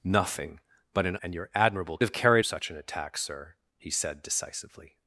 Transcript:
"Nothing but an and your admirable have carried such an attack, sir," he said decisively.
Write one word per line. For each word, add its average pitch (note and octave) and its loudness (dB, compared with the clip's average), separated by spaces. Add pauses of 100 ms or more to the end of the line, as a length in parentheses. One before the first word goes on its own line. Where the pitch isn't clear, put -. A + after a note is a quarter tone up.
"Nothing F2+ 0 (340)
but G2 2
an F2+ 0
and F2 -8
your E2+ -8
admirable G2 2
have A2 0
carried A#2 6
such - -4
an E2 -10
attack, D2 -8
sir," D2 -8 (220)
he E2+ -12
said D2+ -4
decisively. - -8